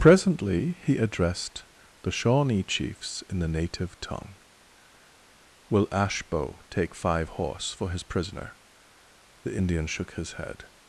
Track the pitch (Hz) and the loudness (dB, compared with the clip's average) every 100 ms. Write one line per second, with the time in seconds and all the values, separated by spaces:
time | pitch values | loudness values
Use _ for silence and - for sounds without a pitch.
0 | 156 190 190 160 101 87 143 175 - 135 | 10 10 6 0 0 0 0 -2 0 2
1 | 113 - 87 92 - - - - - - | 2 2 0 0 -8 -12 -20 -20 -20 -6
2 | 98 - 117 135 139 104 90 - 64 - | -4 0 2 4 4 2 0 -4 -4 -6
3 | - - - 92 82 80 85 - 90 - | -12 -12 -6 -2 0 0 -2 -4 -8 -8
4 | - - - 95 - - - - - - | -10 -10 -10 -20 -20 -20 -20 -20 -20 -20
5 | - - - - - - - 107 101 95 | -20 -20 -20 -20 -20 -20 0 2 2 0
6 | 101 - - 82 69 - - - 87 - | 0 -2 -4 -4 -4 -8 -8 -4 -4 -2
7 | 92 82 80 - 82 - - - 95 90 | 0 0 -2 -4 -6 -6 -10 -6 -6 -6
8 | - 98 90 - - - - - - - | -4 -4 -4 -8 -14 -16 -20 -20 -20 -20
9 | - - - - 117 107 90 85 78 - | -20 -20 -20 -12 -8 -2 0 0 -2 -6
10 | 92 - 80 - - - - - | -8 -8 -10 -10 -12 -12 -18 -20